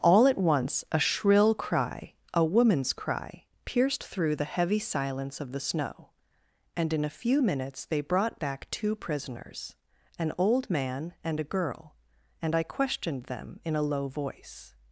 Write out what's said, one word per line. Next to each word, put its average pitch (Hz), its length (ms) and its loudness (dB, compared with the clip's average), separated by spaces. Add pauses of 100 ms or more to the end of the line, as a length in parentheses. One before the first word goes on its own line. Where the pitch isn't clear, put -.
"All 196 220 8
at 269 120 4
once 156 540 2
a 156 60 2
shrill 202 560 4
cry, - 600 -2 (200)
a 170 100 4
woman's 175 480 4
cry, - 540 -6 (200)
pierced - 380 0
through 156 320 -2
the 143 140 -4
heavy 180 300 0
silence 135 600 -2
of 127 120 -6
the 139 80 -4
snow, - 500 -4 (640)
and 160 200 0
in 151 100 0
a 151 60 -2
few 254 320 0
minutes 139 440 0
they 147 180 -2
brought 190 360 0
back 139 320 -6
two 208 260 -2
prisoners, - 760 -8 (460)
an 160 180 0
old 233 320 2
man 139 540 -2
and 156 160 -2
a 151 100 -4
girl, - 460 -4 (480)
and 156 100 0
I 165 80 4
questioned 160 600 -2
them 123 420 -8
in 156 100 0
a 151 60 2
low 143 260 0
voice. - 680 -8 (160)